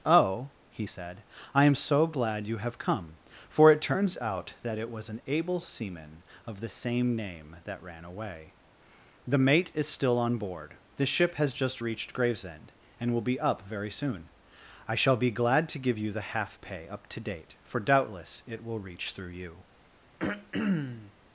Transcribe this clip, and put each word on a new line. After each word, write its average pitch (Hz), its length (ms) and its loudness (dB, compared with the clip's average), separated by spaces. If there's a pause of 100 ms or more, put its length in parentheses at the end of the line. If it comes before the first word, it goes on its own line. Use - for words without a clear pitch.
"Oh," 135 440 6 (220)
he 107 160 -4
said, 90 380 -10 (300)
"I 139 120 8
am 143 100 8
so 151 300 4
glad 113 420 -2
you 110 100 -2
have 113 200 -6
come, 90 400 -2 (320)
for 156 200 10
it 151 120 6
turns 185 360 0
out 101 440 -4
that 110 160 -4
it 113 120 -6
was 110 200 -8
an 110 180 -8
able 165 320 0
seaman 82 640 -8 (220)
of 101 160 -10
the 110 80 -6
same 123 460 0
name 85 500 -10
that 98 160 -8
ran 82 240 -14
away. 87 480 -10 (720)
The 135 100 4
mate 143 360 4
is 151 140 -2
still 123 300 2
on 120 200 2
board; 87 400 -8 (180)
the 135 100 2
ship 175 280 2
has 147 180 0
just - 300 -2
reached 113 340 -4
Gravesend, 104 600 -2 (280)
and 120 100 2
will 117 120 2
be 127 180 0
up 120 260 0
very 104 240 -4
soon. 98 380 -6 (580)
I 113 80 -2
shall 131 220 4
be 120 140 2
glad 123 400 2
to 143 80 -6
give 127 180 0
you 107 160 -2
the 104 80 -4
half - 400 -6
pay 82 280 -10
up 104 180 -12
to - 140 -10
date, 98 420 -10
for - 180 -4
doubtless 117 640 0
it 113 180 -10
will 113 180 -6
reach 90 320 -10
through 90 200 -10
you. 87 320 -12 (1700)